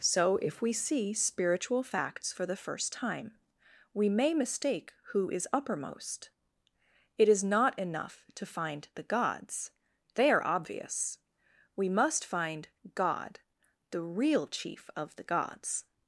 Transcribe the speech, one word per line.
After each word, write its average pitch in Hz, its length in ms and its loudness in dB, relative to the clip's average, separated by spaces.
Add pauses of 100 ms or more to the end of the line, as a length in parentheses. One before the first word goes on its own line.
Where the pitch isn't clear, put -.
So, 190 340 4
if - 260 -2
we 233 100 2
see 220 400 0
spiritual 190 720 0
facts - 500 -4
for - 140 -4
the 180 100 -4
first - 380 -8
time, 151 420 -6 (580)
we 208 140 2
may 240 260 4
mistake 277 600 -2 (180)
who 196 180 2
is - 220 -4
uppermost. - 800 -4 (880)
It 214 100 8
is 202 160 8
not 214 340 4
enough 170 460 -6 (120)
to - 100 -8
find 156 500 -6
the 156 80 -10
gods; - 680 -2 (440)
they 262 160 6
are 202 140 4
obvious; - 720 -4 (580)
we 190 140 0
must 233 340 2
find 160 460 -4 (260)
God, - 460 -2 (500)
the 175 100 -2
real 185 460 2
chief - 480 -10
of 151 220 -8
the - 60 -14
gods. - 600 -2 (240)